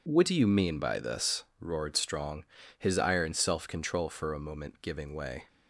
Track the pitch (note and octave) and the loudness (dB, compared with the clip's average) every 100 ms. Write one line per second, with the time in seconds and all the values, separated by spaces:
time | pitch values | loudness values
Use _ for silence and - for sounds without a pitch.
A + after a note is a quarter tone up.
0 | E3 D3+ F3+ F3+ G#2+ G2+ F2+ D2+ C2 G1+ | 4 4 4 6 6 6 4 0 0 0
1 | A1+ A1+ - - - _ E2+ D#2+ D2+ - | -2 -2 -2 -2 -6 _ -4 -4 0 -2
2 | - D#2 D2 D2+ - - - - G2 F2+ | -2 -4 -4 -6 -12 -20 -20 -4 0 2
3 | - F#2 D#2+ E2 - E2 - E2 - F2 | 2 2 0 0 0 0 -2 -6 -2 -2
4 | E2 - D#2 D2+ D2+ D2+ D2 - - D2+ | -2 -4 -4 -4 -6 -8 -10 -10 -8 -6
5 | D2 D2+ C2+ B1 - _ | -6 -6 -6 -8 -12 _